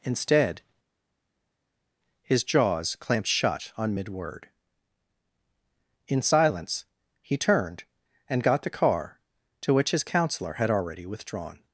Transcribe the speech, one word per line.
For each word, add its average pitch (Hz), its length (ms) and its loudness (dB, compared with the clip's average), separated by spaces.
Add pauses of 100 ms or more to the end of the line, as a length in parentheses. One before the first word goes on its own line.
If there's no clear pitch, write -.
Instead, 127 580 2 (1600)
his 127 220 2
jaws 95 520 2
clamped 113 320 -2
shut - 500 -2
on 110 180 -2
mid 98 140 -4
word. 90 400 -10 (1600)
In 131 140 2
silence 151 640 2 (360)
he 139 160 -2
turned 95 460 0 (440)
and 123 140 0
got 135 220 2
the - 60 -6
car 90 500 0 (400)
to 143 140 2
which 135 180 2
his 165 100 0
counselor 151 520 -2
had 113 160 0
already 87 360 -2
withdrawn. 90 540 -10 (140)